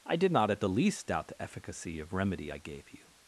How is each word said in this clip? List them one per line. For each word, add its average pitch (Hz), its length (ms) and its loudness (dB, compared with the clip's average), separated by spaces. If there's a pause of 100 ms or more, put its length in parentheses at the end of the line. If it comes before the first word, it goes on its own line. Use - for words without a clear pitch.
"I 165 100 0
did 180 160 4
not 110 200 6
at 98 80 2
the 101 100 2
least 175 380 2
doubt 82 200 -2
the - 140 -12
efficacy - 580 -8
of 76 140 -8
remedy 90 380 0
I 73 100 -8
gave - 320 -12
you. - 220 -20 (140)